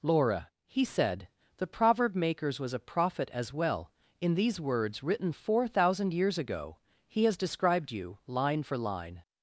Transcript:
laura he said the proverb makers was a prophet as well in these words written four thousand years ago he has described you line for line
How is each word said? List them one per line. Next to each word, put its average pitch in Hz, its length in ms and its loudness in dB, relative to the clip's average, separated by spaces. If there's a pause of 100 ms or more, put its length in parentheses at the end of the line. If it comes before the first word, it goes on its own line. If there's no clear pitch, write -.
laura 131 460 2 (160)
he - 180 0
said 101 440 0 (300)
the 185 100 -2
proverb 226 480 2
makers 160 440 -2
was 127 140 -4
a 123 60 -4
prophet 170 520 -2
as 123 220 -6
well 139 380 -4 (280)
in 170 160 0
these 202 240 0
words 120 440 -2
written 175 280 0
four 226 360 0
thousand 190 460 2
years 185 240 0
ago 90 400 -6 (300)
he 220 180 2
has 214 120 2
described 175 540 0
you 95 340 -6
line 139 380 0
for 139 160 -4
line 90 460 -6 (200)